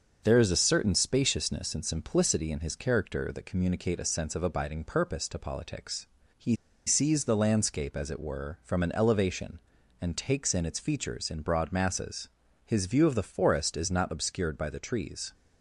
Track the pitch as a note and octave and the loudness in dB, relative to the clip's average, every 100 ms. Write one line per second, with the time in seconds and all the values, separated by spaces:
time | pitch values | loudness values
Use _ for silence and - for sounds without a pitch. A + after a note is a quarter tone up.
0 | _ _ G#2 A#2+ G#2+ E2+ - E3+ G#2 E2+ | _ _ 6 6 6 4 4 2 2 2
1 | - B2+ C3+ - - D2 F2 D#2+ - D#2+ | 2 2 2 0 -4 -4 -4 -6 -4 -6
2 | - E3+ F3+ D2 D#2 D2 D#2+ - - A#2+ | 0 0 2 0 0 -2 -4 -4 0 0
3 | - C#2+ C2+ C2+ - F#2 F2+ F2+ F#2 E2+ | 0 -4 -4 -8 -4 0 2 0 -2 -2
4 | - - D#2 E2 F2 D2 D2 D#2 D#2 D3+ | -2 -4 -4 -2 -2 -2 -4 -6 -4 -2
5 | F3 D#2 - - - C#2 D2 - - - | -2 -4 -6 -8 -8 -8 -8 -12 -10 -12
6 | - _ _ _ B2+ A2+ _ _ - - | -12 _ _ _ -2 -2 _ _ -2 2
7 | C#3+ D3+ B2+ G#2+ G#2+ A2 G#2 - C#2 C#2+ | 4 2 2 2 4 4 2 -2 -4 -4
8 | D2 D#2 D2+ C2+ C#2+ E2 - F2+ F2 - | -6 -6 -6 -6 -6 -10 -2 0 2 4
9 | A2+ G#2 F#2+ - - - _ _ _ _ | 4 4 2 0 -10 -12 _ _ _ _
10 | F2+ E2 - C#3 - F#2 E2 - - D3+ | -4 -4 -2 0 0 0 -2 -4 -4 -4
11 | - A#1 - E2 D2+ E2 D#2+ F#2 F#2 - | -4 -6 -6 -4 0 0 2 2 0 0
12 | - - - _ _ _ _ A2+ F#2 B2+ | -6 -10 -14 _ _ _ _ 0 2 4
13 | E3 A#2 - - F3 D#2 - - E2 F2+ | 4 4 -4 0 2 2 0 -4 0 0
14 | F#2 D#2+ - - E2 C#2+ D2+ C#2+ - A#2 | 0 -4 -6 -2 -4 -2 -6 -6 -6 -4
15 | D2+ - - _ _ _ | -4 -10 -12 _ _ _